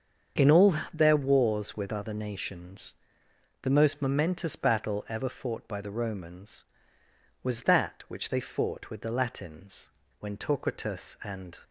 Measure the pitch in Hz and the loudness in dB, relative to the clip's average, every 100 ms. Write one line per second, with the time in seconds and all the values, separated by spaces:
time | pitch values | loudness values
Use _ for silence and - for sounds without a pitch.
0 | _ _ _ - 139 160 202 151 - 151 | _ _ _ 4 8 8 8 4 -6 4
1 | 156 151 135 139 117 107 104 - 101 107 | 4 6 4 4 4 0 -4 -6 -4 -4
2 | 101 107 107 101 - 87 90 95 - _ | -4 -4 -4 -6 -8 -10 -12 -14 -18 _
3 | _ _ _ _ _ _ 131 139 151 - | _ _ _ _ _ _ 2 4 4 2
4 | 135 139 165 180 160 - 131 110 - 104 | 0 0 0 -2 -4 0 0 2 0 -4
5 | - 113 131 - 123 113 _ 101 101 107 | -4 -6 -6 -6 -6 -6 _ -8 -6 -4
6 | 117 104 85 90 104 - _ _ _ _ | -4 -4 -8 -14 -16 -18 _ _ _ _
7 | _ _ _ _ 131 120 - 175 95 _ | _ _ _ _ -4 0 4 4 2 _
8 | - 101 - 131 - - 110 82 - 107 | -12 -8 -4 -4 -4 -2 -2 -4 -8 -8
9 | 113 120 120 - 90 78 95 - - _ | -4 -2 -2 -4 -12 -14 -16 -16 -18 _
10 | _ _ 104 101 - 139 - - 110 92 | _ _ -8 -6 -2 -2 -2 -4 -6 -6
11 | - - 107 95 92 - - | -10 -10 -8 -8 -10 -14 -20